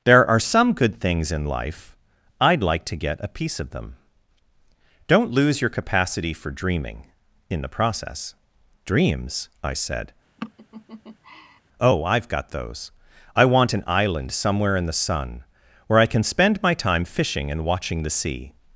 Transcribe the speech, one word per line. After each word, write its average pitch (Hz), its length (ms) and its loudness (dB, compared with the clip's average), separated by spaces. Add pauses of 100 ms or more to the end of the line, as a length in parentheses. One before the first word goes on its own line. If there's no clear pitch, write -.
"There 123 220 10
are 113 140 4
some 233 340 4
good 120 260 2
things 85 320 0
in 76 140 -2
life; 69 500 -6 (440)
I'd 147 240 4
like 85 220 0
to - 100 -8
get 78 280 -4
a - 40 -8
piece - 320 -8
of 67 100 -8
them." 58 280 -12 (1080)
"Don't 214 220 4
lose 139 320 2
your 120 80 0
capacity 92 640 -2
for - 160 -8
dreaming, 69 560 -4 (460)
in 85 100 -4
the 67 80 -8
process." - 640 -4 (540)
"Dreams?" 90 640 0 (140)
I 69 100 -4
said. 57 400 -6 (1700)
"Oh, 104 240 2
I've 104 240 -2
got - 220 -6
those. 60 420 -10 (440)
I 123 80 6
want 127 280 4
an 104 140 -4
island 87 460 -2
somewhere 101 420 0
in 87 120 0
the 82 140 -2
sun, 64 440 -4 (420)
where 110 140 6
I 113 60 6
can 113 180 0
spend 196 380 2
my 175 120 2
time 85 300 0
fishing 71 440 -4
and 78 160 -4
watching 85 380 -2
the 76 80 -4
sea." 65 420 -6 (220)